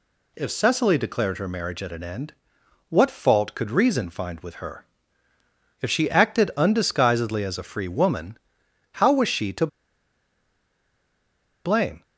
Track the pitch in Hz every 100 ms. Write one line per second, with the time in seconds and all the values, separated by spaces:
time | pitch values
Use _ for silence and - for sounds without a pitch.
0 | _ _ _ - 139 - 220 254 220 151
1 | 113 - 101 92 95 90 87 90 92 82
2 | 87 95 151 _ _ _ _ _ _ 165
3 | 269 - - 110 104 - 107 131 247 156
4 | 90 - 87 82 90 - 82 - _ _
5 | _ _ _ _ _ _ _ _ 123 -
6 | 156 165 220 - 202 - 170 220 - -
7 | 123 120 113 107 98 92 - 107 92 92
8 | 185 101 85 110 _ _ _ _ _ -
9 | 233 277 240 - 101 - 160 _ _ _
10 | _ _ _ _ _ _ _ _ _ _
11 | _ _ _ _ _ _ 175 220 160 76
12 | _